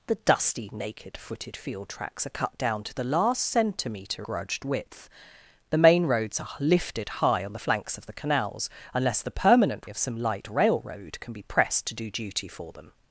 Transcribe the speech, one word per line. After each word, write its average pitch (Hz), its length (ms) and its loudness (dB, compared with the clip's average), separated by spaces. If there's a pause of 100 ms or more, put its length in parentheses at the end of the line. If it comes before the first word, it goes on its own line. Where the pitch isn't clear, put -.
The 214 180 0
dusty, 120 480 2
naked 107 420 -8
footed - 400 -10
field 101 340 -6
tracks - 360 -8
are 135 60 -8
cut - 260 -4
down 110 260 -2
to - 100 -12
the 131 100 -4
last 180 460 0
centimetre 113 760 -2
grudged 92 400 -4
width; - 460 -4 (640)
the 156 60 2
main 170 280 8
roads 113 340 0
are 90 120 -8 (100)
lifted 147 580 2
high 113 240 4
on 101 80 -8
the 110 80 -8
flanks 113 400 0
of - 80 -16
the - 80 -14
canals, 127 560 -2 (240)
unless 127 300 2
the - 80 -2
permanent 190 600 4
of 104 100 -10
some 117 220 -4
light 110 300 -2
railroad 113 680 0
can - 120 -10
be 104 120 -10
pressed - 420 0
to - 80 -6
do 110 160 -6
duty 101 380 -6
for 82 240 -12
them. 80 200 -18 (180)